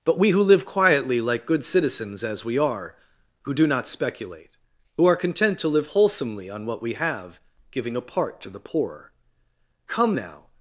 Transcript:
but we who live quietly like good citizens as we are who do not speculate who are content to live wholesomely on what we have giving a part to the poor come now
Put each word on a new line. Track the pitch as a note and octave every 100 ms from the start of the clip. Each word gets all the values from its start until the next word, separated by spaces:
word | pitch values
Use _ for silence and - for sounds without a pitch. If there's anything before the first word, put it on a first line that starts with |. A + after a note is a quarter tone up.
but | - E3+
we | G#3+
who | F3+
live | G3 G3
quietly | - G3 F#3 C#3+ C3 B2
like | A#2 A#2+ -
good | D#3+
citizens | - F#3 D3 - G#2 G2+
as | A2+ G2+ A#2
we | B2
are | D3+ G#2+ E2+ _ _ _ _ _
who | -
do | C3+ D#3
not | C3 -
speculate | - B2+ - F#2+ E2 D#2 _ _ _ _ -
who | F3+
are | F3
content | F3+ F3 G#3+ F#3+
to | D#3+
live | D3+ D3
wholesomely | G3 G#3 - B2 G#2 F#2
on | G#2 A2
what | A2
we | A#2
have | A2 D#3+ A#2 F2+ - _ _ _
giving | C3 A#2 A#2+
a |
part | A#2+ - D3 -
to | -
the | G2
poor | - E3 G#2 D2+ - _ _ _ _ _ _ _ -
come | - A#3
now | D#3+ F2+ D2 _ _